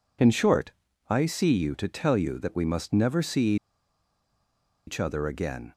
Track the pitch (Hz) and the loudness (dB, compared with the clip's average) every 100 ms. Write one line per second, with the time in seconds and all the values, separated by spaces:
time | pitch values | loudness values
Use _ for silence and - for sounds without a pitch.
0 | _ _ 120 - 214 80 - _ _ _ | _ _ 4 6 4 2 0 _ _ _
1 | _ 113 160 - 180 107 76 69 98 - | _ -2 -2 0 2 2 0 -4 -8 -2
2 | 156 117 78 64 85 87 82 85 - 104 | 0 0 0 -4 -6 -2 -2 -2 0 0
3 | 117 160 160 143 113 104 _ _ _ _ | 2 -2 -2 -2 0 -2 _ _ _ _
4 | _ _ _ _ _ _ _ _ - - | _ _ _ _ _ _ _ _ -12 -6
5 | 82 76 76 67 82 64 58 | -4 -4 -6 -4 -8 -8 -14